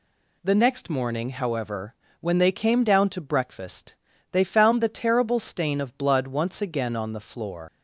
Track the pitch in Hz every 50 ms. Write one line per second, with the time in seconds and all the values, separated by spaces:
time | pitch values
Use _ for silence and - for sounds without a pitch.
0 | _ _ _ _ _ _ _ _ _ 175 202 208 226 254 254 - - - 160 131
1 | 123 120 117 117 117 127 127 123 135 120 117 113 107 - 104 95 98 117 _ _
2 | _ _ _ _ - 170 175 180 180 185 185 - - 220 233 247 240 220 196 190
3 | 202 196 - 190 151 131 147 135 127 _ - - 95 90 - - _ - _ _
4 | _ _ _ _ _ _ - 185 190 - - 220 214 220 240 240 226 220 220 -
5 | - 226 233 247 247 214 240 233 - - - - 160 151 143 143 143 123 _ _
6 | 139 139 135 131 131 135 131 143 165 180 - - 214 180 156 143 127 120 117 117
7 | 110 110 110 107 - - - 123 110 101 90 85 80 80 _ _